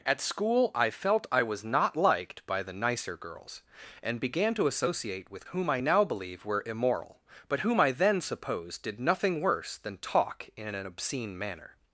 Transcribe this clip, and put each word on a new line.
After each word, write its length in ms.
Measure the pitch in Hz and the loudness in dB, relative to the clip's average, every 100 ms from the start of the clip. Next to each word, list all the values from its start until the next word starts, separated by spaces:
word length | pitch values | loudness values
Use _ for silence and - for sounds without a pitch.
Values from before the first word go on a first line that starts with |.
At 160 | - 139 | 0 0
school 500 | - - 214 240 254 | -2 -2 2 4 4
I 160 | - 113 | 2 0
felt 380 | - 190 220 - | 2 2 2 2
I 120 | 127 | 2
was 200 | 117 101 | 2 -2
not 320 | 110 135 190 | 0 2 2
liked 500 | 151 185 92 92 - - | 4 4 4 -2 -14 -2
by 160 | 95 | -2
the 100 | 95 | -2
nicer 440 | 92 117 120 - 82 | -2 -2 -2 -6 -8
girls 440 | 85 80 - - _ - - - | -10 -12 -14 -18 _ -20 -20 -8
and 180 | 110 120 | -4 -2
began 340 | 127 156 214 | -2 0 0
to 120 | 226 151 | 2 0
associate 640 | - 135 - 113 95 - | 2 -2 -2 -6 -6 -8
with 180 | 98 | -14
whom 240 | - 180 175 | -6 -2 0
I 120 | 131 | 0
now 260 | 135 185 | 4 4
believe 400 | 185 107 92 90 | 4 0 -4 -8
were 180 | 104 104 113 | -2 -2 -2
immoral, 540 | 113 123 98 - - _ - - | 0 2 2 -4 -18 _ -20 -4
but 120 | 139 | 0
whom 200 | 208 226 | 2 4
I 100 | 139 | 4
then 300 | 127 196 196 | 6 4 4
supposed 600 | - 117 - 98 85 - | -2 -6 -4 -4 -6 -8
did 180 | 113 104 | -8 -2
nothing 400 | 131 185 196 165 | 0 2 0 0
worse 360 | 180 82 - - | 0 0 -4 -10
than 200 | 107 98 | -10 -8
talk 520 | - - 117 - - - | 2 2 2 -4 -16 -10
in 180 | 107 | -6
an 120 | 101 95 | -6 -8
obscene 500 | 87 - 135 110 92 | -8 -6 -4 -6 -6
manner. 400 | 101 82 - _ _ | -8 -8 -14 _ _